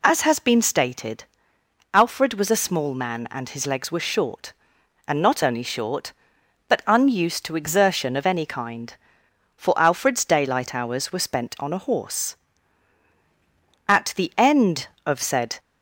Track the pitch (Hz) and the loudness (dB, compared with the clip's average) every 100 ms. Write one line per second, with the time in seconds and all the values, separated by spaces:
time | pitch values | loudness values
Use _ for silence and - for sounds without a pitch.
0 | 285 330 311 302 - 240 - - 127 123 | 4 2 2 2 4 2 2 0 -2 -4
1 | 113 113 - _ _ _ _ _ _ 196 | -10 -10 -14 _ _ _ _ _ _ 4
2 | 233 - 262 202 196 190 - 175 147 131 | 4 2 0 0 0 0 0 -2 -2 -4
3 | 120 117 117 135 127 147 143 131 - 170 | -6 -8 -8 -8 -10 -8 -4 -4 -4 -6
4 | - - 139 - - _ _ _ _ _ | -2 -2 -2 -6 -18 _ _ _ _ _
5 | - 147 202 294 143 117 123 - 110 143 | -4 2 2 2 0 -2 -6 -6 -4 -6
6 | - _ _ _ _ _ _ - - 226 | -10 _ _ _ _ _ _ -2 4 4
7 | 269 214 170 - - 160 151 180 196 - | 4 2 0 -4 -6 -6 0 4 4 2
8 | 131 131 185 180 156 - 117 117 117 - | -2 0 0 0 -4 -6 -8 -10 -12 -16
9 | _ _ _ _ _ _ - - 165 175 | _ _ _ _ _ _ -2 4 4 4
10 | 269 247 - 156 139 127 123 127 120 127 | 0 -2 0 2 2 -2 -4 -6 -4 -6
11 | - 185 - 127 120 - 143 180 - 196 | -6 -6 -4 -4 -6 -8 -6 -6 -2 -4
12 | 95 - - - _ _ _ _ _ _ | -4 -8 -8 -10 _ _ _ _ _ _
13 | _ _ _ _ _ _ _ _ - 202 | _ _ _ _ _ _ _ _ 0 0
14 | - - 180 - 247 294 208 156 - _ | 0 -4 -2 4 4 6 4 0 -8 _
15 | - 139 - 131 120 - _ _ | -4 -4 0 -2 -2 -8 _ _